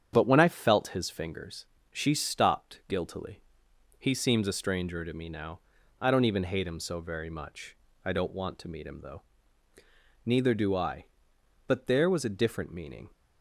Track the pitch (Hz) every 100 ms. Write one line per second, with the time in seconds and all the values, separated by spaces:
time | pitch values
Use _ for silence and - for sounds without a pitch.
0 | _ 120 104 135 170 - - 104 - 95
1 | 85 - 82 - - - - _ _ -
2 | 143 147 - - 101 78 _ - - 92
3 | 85 90 - 101 _ _ _ _ _ _
4 | 135 131 - 117 101 92 - 92 90 87
5 | 85 80 82 78 78 85 _ _ _ _
6 | 127 131 120 98 87 95 87 82 - 87
7 | 85 80 80 80 71 - - - _ _
8 | 95 92 90 92 92 - - 80 76 73
9 | 71 69 _ _ _ _ _ - _ _
10 | _ _ 113 123 127 110 101 92 82 65
11 | - _ _ _ _ _ - 127 - 131
12 | 175 180 117 95 113 - 80 87 76 55
13 | - _ _ _